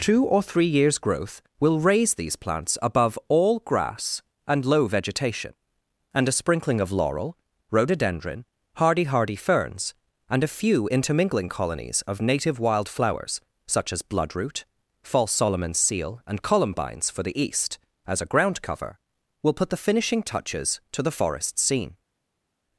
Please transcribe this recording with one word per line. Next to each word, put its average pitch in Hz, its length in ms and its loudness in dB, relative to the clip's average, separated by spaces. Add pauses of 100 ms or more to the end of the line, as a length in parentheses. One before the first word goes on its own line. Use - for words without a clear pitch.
Two 240 240 4
or 202 160 4
three 170 240 2
years' 147 320 4
growth 82 460 -4 (160)
will 156 200 4
raise 202 360 4
these 80 200 -4
plants 80 460 -4
above 117 460 2
all 196 320 4
grass - 640 -2 (240)
and 143 180 0
low 139 220 4
vegetation, 104 680 -4 (580)
and 135 160 2
a 135 100 0
sprinkling 160 440 0
of 92 100 0
laurel, 87 460 -2 (320)
rhododendron, 110 760 0 (320)
hardy 165 260 4
hardy 120 320 0
ferns 98 580 -2 (340)
and 131 180 2
a - 80 -6
few 165 340 2
intermingling 135 640 0
colonies 82 540 -4
of 101 180 -4
native 135 380 0
wild 107 280 2
flowers - 540 -2 (240)
such - 260 -2
as 90 120 -4
bloodroot, 92 600 -4 (380)
false 120 320 0
Solomon's 90 460 0
seal 95 460 -2
and 101 160 -6
columbines 90 680 0
for 95 140 -6
the - 140 -4
East, - 400 -2 (300)
as 95 140 -2
a 85 60 -6
ground 180 340 0
cover - 380 -8 (440)
will 151 100 2
put - 160 -2
the - 140 -4
finishing 226 400 2
touches - 560 -4 (140)
to - 80 -4
the 147 100 0
forest 80 500 -2
scene. 101 380 -2 (840)